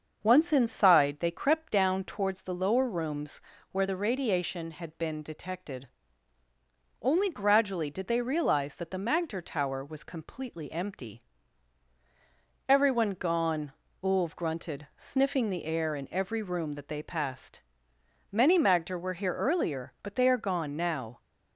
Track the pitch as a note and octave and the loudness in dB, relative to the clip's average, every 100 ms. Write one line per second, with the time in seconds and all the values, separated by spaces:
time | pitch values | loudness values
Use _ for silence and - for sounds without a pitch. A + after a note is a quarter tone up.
0 | _ _ G#3 C4+ D#4+ C#4+ A#3 - G3 E3 | _ _ 6 6 6 4 2 4 8 8
1 | C#3+ C#3+ E3+ - C4+ D#4+ - G3+ F#3+ F#3+ | 6 0 -4 0 0 0 2 2 2 0
2 | F#3+ - F#3+ F#3 - F3+ F#3+ A#3+ C4 F3+ | -4 -2 -2 -2 -6 -2 2 2 2 0
3 | D#3+ D3 D3 - - - _ F#3+ F#3+ F#3 | -2 -4 -6 -10 -20 -20 _ -2 -2 0
4 | G#3 B3+ B3+ F3+ F3 F#3 E3 D#3+ E3 _ | -2 0 0 0 -2 -6 -8 -8 -12 _
5 | D#3+ D#3 D3+ D#3 F#3 F#3 - C3 C3+ _ | -4 -4 -8 -10 -8 -8 -8 -10 -10 _
6 | _ _ _ _ _ _ _ _ _ _ | _ _ _ _ _ _ _ _ _ _
7 | A#3+ E4 G4+ C4+ G3+ G#3+ G3 F#3 D3 E3 | 0 2 0 0 4 4 4 -2 -2 -4
8 | F#3+ A#3 A#3+ D#4 C4 D3 C#3+ - E3+ F#3 | -2 -2 0 0 2 2 0 -8 -8 -4
9 | G#3 D#4 E4+ F#3+ - E3+ C#3 C3+ C#3+ D#3 | -2 -2 -2 -6 -6 -2 -2 -2 -6 -10
10 | - E3 - - C4 E3+ D3 E3 G3+ - | -10 -10 -12 -10 -10 -8 -6 -4 -6 -6
11 | A#2 G#2+ _ _ _ _ _ _ _ _ | -12 -12 _ _ _ _ _ _ _ _
12 | _ _ _ _ _ _ - C4+ C#4 A#3 | _ _ _ _ _ _ 2 4 4 2
13 | G#3+ F#3 E3+ E3+ E3 D#3 D3 _ _ _ | 0 0 0 2 0 0 -4 _ _ _
14 | F#3+ F#3+ E3 - E3 D#3+ - C#3+ D3+ _ | 0 0 0 -2 -4 -4 -6 -8 -10 _
15 | - C4 C4+ C#4 A3 F3+ - E3 D#3+ D3 | -4 0 2 2 -2 -2 -2 -2 -2 -4
16 | C3+ F#3 F#3+ A3 F#3+ F3+ D#3 D3 - D3+ | -4 -4 -2 -4 -2 -4 -2 -6 -6 -8
17 | - E3+ C#3 B2+ - - _ _ _ _ | -4 -4 -4 -6 -16 -20 _ _ _ _
18 | _ _ _ G#3 C#4+ F#4 A3 F3+ E3 F3+ | _ _ _ 2 4 4 4 2 0 -6
19 | F3+ F3 F#3+ A#2+ G#3+ F4 G3 C3+ B2 _ | -4 -4 -4 -2 -2 0 -2 -4 -8 _
20 | G#3 - B3+ B3 G3+ F3+ D3 D3 F3 D3+ | -8 0 2 2 0 -2 -2 -2 -2 -2
21 | A2+ A#2+ _ _ _ | -6 -12 _ _ _